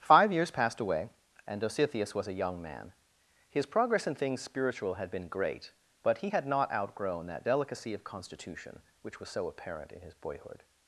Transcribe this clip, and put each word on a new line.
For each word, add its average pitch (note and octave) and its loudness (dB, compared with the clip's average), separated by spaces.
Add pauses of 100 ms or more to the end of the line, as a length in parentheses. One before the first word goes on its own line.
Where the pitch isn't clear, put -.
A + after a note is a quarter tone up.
Five F#3 10
years E3+ 2
passed A#2+ 2
away, F#2 0 (380)
and G#2 -4
Dositheus A2 0
was G2 0
a G2 -6
young F2+ -2
man. C#2 -12 (580)
His C#3+ 0
progress A3+ 2
in D#3 -2
things C3+ -2
spiritual B2 -2
had F#2 -6
been F#2 -6
great, E2 -4 (320)
but A2+ 4
he G3+ -4
had F3+ 0
not C#3 0
outgrown G2 -4
that E2 -8
delicacy B2 -2
of G2 -10
constitution - -12 (220)
which - -12
was G2 -14
so F#2 -4
apparent D#2 -10
in - -16
his E2+ -16
boyhood. - -10 (240)